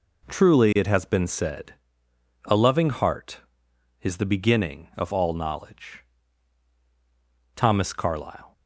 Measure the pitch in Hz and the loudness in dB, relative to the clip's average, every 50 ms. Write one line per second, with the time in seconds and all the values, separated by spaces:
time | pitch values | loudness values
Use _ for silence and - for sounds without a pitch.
0 | _ _ _ _ _ - - - 190 180 160 131 113 107 104 101 92 98 104 98 | _ _ _ _ _ -16 0 4 6 6 8 6 6 6 4 2 2 2 0 0
1 | 87 - - 92 90 85 - - 90 78 71 - - - - _ _ _ _ _ | 0 0 0 0 0 -2 -4 -6 -6 -6 -6 -10 -14 -18 -20 _ _ _ _ _
2 | _ _ _ _ _ _ _ _ - - 107 104 113 127 135 160 165 156 127 - | _ _ _ _ _ _ _ _ -2 0 2 4 4 4 2 2 0 -2 -2 -2
3 | 104 87 78 - _ - - - _ _ _ _ _ _ _ _ _ _ _ _ | -2 -2 -2 -4 _ -20 -20 -20 _ _ _ _ _ _ _ _ _ _ _ _
4 | - 98 87 90 107 98 101 95 92 113 117 113 95 76 71 71 80 _ _ - | -6 -6 -4 -4 -2 -2 -2 0 2 0 2 2 0 -4 -6 -14 -18 _ _ -8
5 | 82 - 98 95 90 85 82 85 82 78 76 73 - - - _ - - - - | -6 -4 -2 -4 -2 -2 -4 -4 -4 -6 -6 -8 -10 -18 -20 _ -20 -20 -20 -20
6 | _ _ _ _ _ _ _ _ _ _ _ _ _ _ _ _ _ _ _ _ | _ _ _ _ _ _ _ _ _ _ _ _ _ _ _ _ _ _ _ _
7 | _ _ _ _ _ _ _ _ _ _ _ - - 117 101 98 92 - - - | _ _ _ _ _ _ _ _ _ _ _ 0 2 2 2 2 0 -2 -6 -4
8 | - 87 80 73 - - - - - - _ _ _ | -4 -4 -4 -4 -8 -12 -16 -20 -20 -20 _ _ _